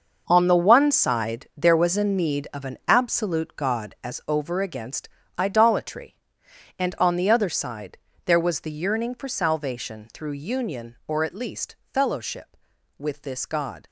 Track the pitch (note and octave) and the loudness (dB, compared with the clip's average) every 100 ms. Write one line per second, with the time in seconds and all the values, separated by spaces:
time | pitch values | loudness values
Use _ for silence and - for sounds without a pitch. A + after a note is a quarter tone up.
0 | _ _ - F3 F3+ F3 F3 B3+ D4 - | _ _ 2 4 6 4 8 6 6 2
1 | - A#2+ A2 A#2+ - - E3+ E3 E3+ F#3 | 0 0 -2 -4 -10 0 4 4 2 0
2 | G#3 G3 E3 C#3+ C#3+ C#3+ C3 C3 - G#3+ | 0 0 0 -2 -4 -8 -8 -6 2 2
3 | B3 - G3+ E3 D#3+ - C#3 A#2+ G#2 - | 2 -4 -2 -2 -4 -4 -2 -2 -4 -10
4 | B2 B2 - D3+ D3 F3+ G3 C3+ A2+ - | -10 -8 -2 -2 -2 -4 -4 -6 -8 -10
5 | - _ _ - G3 G#3 A3+ F#3+ - - | -12 _ _ -4 0 4 4 4 -4 -14
6 | C#2+ _ _ _ _ - - - F3+ - | -14 _ _ _ _ -20 -20 -4 -4 2
7 | F3+ F3 F#3 A3+ F#3+ - C3 A2 G2+ - | 2 2 2 2 2 -4 -6 -8 -12 -16
8 | _ _ - E3+ E3+ E3 D#3 D3+ F3+ A3 | _ _ 2 2 2 -2 -8 -6 -4 -2
9 | A#3 B3+ C4+ - E3 D#3+ C#3 A#2+ - A2 | -4 -6 -8 -2 0 0 -2 -6 -8 -12
10 | G#2+ - D3+ C#3+ D#3 C4 A#3 B2+ A#2 A#2+ | -14 -10 -8 -6 -6 -4 -4 -6 -10 -14
11 | - D#3 D#3 F#3+ A#3 G#2+ - - _ C4 | -6 -2 -2 -4 -8 -8 -12 -14 _ -2
12 | C4+ C#3 - G#2+ - _ _ _ _ _ | 0 -2 -6 -10 -14 _ _ _ _ _
13 | D3 C#3 C#3 C3 - D#3 C3 F2 _ | -6 -6 -8 -8 -4 -4 -4 -8 _